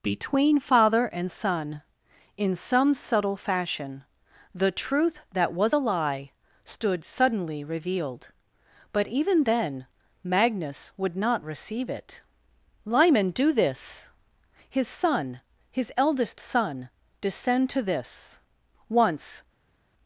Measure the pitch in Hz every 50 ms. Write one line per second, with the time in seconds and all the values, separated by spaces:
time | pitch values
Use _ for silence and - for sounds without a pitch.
0 | - 208 202 202 - - - 269 277 302 302 285 - - 262 233 220 214 220 226
1 | 247 - - 175 175 185 - - - 202 180 165 151 147 151 147 _ _ _ _
2 | _ _ _ _ _ _ _ - 208 190 185 - - - 254 254 269 285 285 -
3 | - - 240 208 208 196 202 - - - 190 185 175 170 - - 143 135 135 135
4 | - _ _ _ _ _ _ - - _ _ 175 190 190 - - - - 269 294
5 | 320 339 - - - _ - 185 175 127 - 175 202 226 302 294 269 233 190 170
6 | 156 147 139 135 139 135 _ _ _ _ _ _ _ - - - - 202 185 170
7 | 156 - - - 254 262 226 202 175 160 151 147 143 147 165 165 160 180 185 185
8 | 160 135 123 - - - _ _ _ _ _ _ _ _ _ - - _ - 208
9 | 208 - 220 269 311 370 381 330 277 226 226 240 202 151 139 131 127 _ _ _
10 | _ _ _ _ - 180 180 190 220 240 220 196 165 143 143 - - - _ -
11 | 190 185 165 190 202 233 240 208 156 156 156 - - - 214 240 254 208 139 104
12 | _ - - - _ _ _ _ _ _ _ _ _ _ _ _ _ 208 226 254
13 | 320 359 294 220 196 185 170 - 269 311 294 233 185 143 131 - - - - -
14 | - - _ _ _ _ _ _ _ _ _ _ - _ - 269 247 - - -
15 | - 330 285 190 139 131 123 127 _ _ _ _ _ _ - 254 240 - - -
16 | 269 311 302 254 240 - - - - - - 247 220 165 139 131 123 123 _ _
17 | _ _ _ _ - 196 - - - 254 247 254 262 262 - 277 220 190 175 135
18 | 120 - - - - - - _ _ _ _ _ _ _ _ _ _ _ 214 233
19 | 233 190 156 139 - - - - _ _ _ _ _ _ _ _ _ _ _ _
20 | _